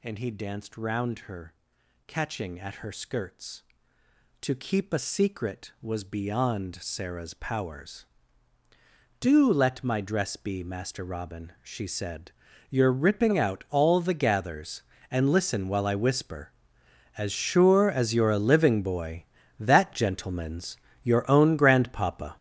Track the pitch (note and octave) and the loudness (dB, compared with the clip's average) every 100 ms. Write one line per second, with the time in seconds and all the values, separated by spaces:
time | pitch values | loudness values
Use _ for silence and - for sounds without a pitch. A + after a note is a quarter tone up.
0 | A#2+ G#2+ B2 G#2 G2+ G2+ - - A2 A#2 | -10 -6 -8 -6 -8 -8 -10 -8 -4 -2
1 | B2 A2 - F2+ D#2+ _ _ _ _ _ | -2 -6 -10 -14 -14 _ _ _ _ _
2 | - D#3+ D3+ - G2 F2 G2 - G#2+ - | -10 -8 -6 -6 -8 -8 -12 -12 -14 -12
3 | - B2 F#2+ _ - - _ _ _ _ | -6 -6 -6 _ -18 -18 _ _ _ _
4 | _ _ _ _ - C3 - G3 G3 D3+ | _ _ _ _ -6 -6 0 -2 0 -6
5 | - - G3 - G#2+ - - _ A2+ A2 | -4 0 -2 0 -6 -6 -18 _ -6 -6
6 | F#2+ G#2+ G2+ G#2+ B2+ G#2+ F#2 F2 - - | -6 -6 -4 0 0 -2 -6 -10 -12 -8
7 | F#2 F2 E2+ - - A2+ F2+ C#2+ - - | -8 -8 -12 -12 -8 -6 -8 -12 -18 -20
8 | _ _ _ _ _ _ _ _ _ _ | _ _ _ _ _ _ _ _ _ _
9 | _ _ B3 D4 C4+ D3+ C3 B2+ B2+ A2 | _ _ 4 6 6 4 2 0 -2 -2
10 | F#2+ G#2+ F#2+ - G#2+ F#2+ F2 F2+ F#2+ - | -2 -2 -2 -6 -6 -6 -6 -8 -10 -10
11 | F2+ F2 F2 E2 E2 _ - - G2 - | -8 -8 -8 -12 -16 _ -18 -10 -8 -6
12 | F#2 D#2+ - _ _ - _ C3 C3 C3 | -8 -10 -14 _ _ -20 _ 4 4 4
13 | E3 G3+ A3+ F#3+ G#2 F#2+ - C#3+ D#3 F3+ | 2 2 2 2 0 -2 -2 2 4 4
14 | F3 E3 B2+ G2+ F2 D#2 D#2 - _ _ | 2 0 2 2 -2 -10 -12 -16 _ _
15 | _ C3 C3+ F3+ F#3 G#2 F#2+ G2+ G2+ G2+ | _ 0 4 4 2 -4 0 0 0 0
16 | B2 B2+ - D#2 C#2+ _ _ _ _ _ | 0 -2 -8 -14 -14 _ _ _ _ _
17 | _ - G#2 - - F3+ F#3 F#3+ G#3 C3+ | _ -8 -6 -4 0 6 6 6 4 0
18 | A#2 A#2 A2 G#2 G#2+ D#3 D#3 A2 F#2 F2+ | 0 2 2 2 4 4 4 2 -2 -4
19 | E2 E2 _ _ _ _ G#2+ D3+ F#3 - | -6 -10 _ _ _ _ 4 4 4 -2
20 | G#2 F#2+ F#2+ F2 E2 E2 - - _ _ | -2 -2 -6 -6 -6 -10 -12 -16 _ _
21 | A#2+ A#2 - C#3+ D#3 D#3 C#3+ C3 B2 - | 0 0 6 6 6 6 6 6 2 -2
22 | F#2 - D2 - | -4 -4 -14 -12